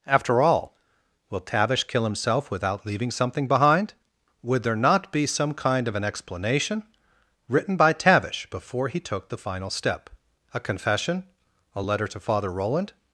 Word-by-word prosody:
After - - +4
all, - - +3 0.5
will - - -5
Tavish 110 +5 +1
kill 125 -3 -1
himself 135 +6 -1
without 100 +1 -3
leaving 110 +4 -4
something 125 +4 -1
behind? 150 +9 +5 0.5
Would 125 0 0
there 115 -1 0
not 190 - +3
be 150 -3 +1
some 145 +2 0
kind 130 -4 0
of 115 - -4
an 105 - -3
explanation, 110 - -2 0.6
written 195 -2 0
by 160 -1 +7
Tavish 185 +2 +4
before 130 +1 -5
he 175 - -4
took 100 - -7
the - - -7
final 95 -1 -7
step? 100 -2 -3 0.4
A - - -3
confession? 170 - -2 0.5
A 100 - -4
letter 105 +1 -1
to - - -12
Father 105 -4 -1
Roland? 145 - -2
125 Hz, 160 wpm, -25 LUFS, 105-150 Hz, 0.6 s, by